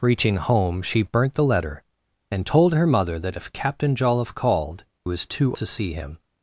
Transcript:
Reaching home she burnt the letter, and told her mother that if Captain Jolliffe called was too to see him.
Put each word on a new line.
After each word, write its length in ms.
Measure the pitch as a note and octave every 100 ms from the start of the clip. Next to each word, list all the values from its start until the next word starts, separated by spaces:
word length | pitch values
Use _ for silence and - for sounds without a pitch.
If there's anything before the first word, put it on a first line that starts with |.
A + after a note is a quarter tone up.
Reaching 360 | A#2+ A#2+ A2 F#2+
home 440 | D2+ A#2 F#2 F2+
she 220 | F2+ A2+
burnt 320 | G2 A#2 C3+
the 80 | -
letter, 400 | C#3+ G2 D#2 D2+ _ _ _ _ _
and 140 | F#2+
told 280 | F#2 D3+ F3
her 140 | D#3 E3+
mother 320 | A2+ F2 E2
that 180 | F2+ F2
if 160 | -
Captain 440 | - C3+ - D3 B2+
Jolliffe 380 | B2+ A#2+ A#2
called 520 | - B2+ F2+ D2+ F2 - _
was 220 | F2+ F2
too 320 | - - C3+
to 120 | - G#2
see 280 | - G2
him. 240 | D#2+ D2 D#2 _ _